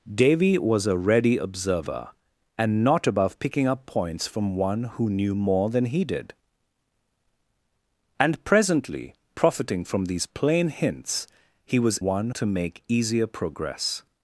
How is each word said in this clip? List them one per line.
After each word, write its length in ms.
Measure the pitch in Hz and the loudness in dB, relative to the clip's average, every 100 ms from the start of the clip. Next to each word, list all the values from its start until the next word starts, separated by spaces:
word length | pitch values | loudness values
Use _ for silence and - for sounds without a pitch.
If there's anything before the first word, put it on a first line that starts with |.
| - | -8
Davy 480 | 104 127 165 190 185 | 4 4 6 4 2
was 300 | 110 110 104 | 2 2 2
a 100 | 92 | 2
ready 400 | 90 117 120 117 | 4 4 4 2
observer, 720 | 95 95 95 87 71 62 58 _ _ _ _ - | -2 -6 -2 -2 -4 -8 -10 _ _ _ _ -4
and 260 | 113 107 | 0 2
not 240 | 120 165 - | 4 2 2
above 320 | 104 95 - | 2 0 0
picking 280 | 143 143 131 | -6 0 0
up 180 | 131 | -2
points 420 | - 113 87 82 - | -4 -4 -4 -4 -6
from 280 | 110 101 | -4 -2
one 280 | 92 95 107 | 0 -2 -2
who 260 | 120 - 113 | -6 -4 -2
knew 260 | 98 101 | 0 -2
more 340 | 101 101 95 104 | 0 0 2 2
than 160 | 123 | 0
he 180 | 123 151 | -2 -2
did. 300 | 165 78 60 - _ _ _ _ _ _ _ _ _ _ _ _ _ _ _ _ _ _ | -2 -6 -8 -20 _ _ _ _ _ _ _ _ _ _ _ _ _ _ _ _ _ _
And 240 | 147 156 | 0 0
presently, 720 | - 208 190 160 - 69 - _ _ | 4 4 4 0 -2 -10 -10 _ _
profiting 480 | - 165 - 131 92 | 0 0 2 -4 -4
from 220 | 87 101 | -2 -2
these 200 | 92 90 | -2 -4
plain 440 | - - 143 165 175 | -6 -2 0 0 -2
hints, 580 | - 139 67 - - - _ _ _ | -2 -4 -2 -8 -8 -8 _ _ _
he 160 | _ 127 | _ 2
was 200 | 117 104 | 2 0
one 280 | 95 95 113 | 0 0 -2
to 160 | 123 107 | -2 -2
make 380 | 92 85 - - | 0 -2 -6 -2
easier 380 | 120 113 113 110 | -2 0 0 -2
progress. 760 | - 85 76 76 - - - _ _ | -4 -6 -4 -8 -6 -6 -6 _ _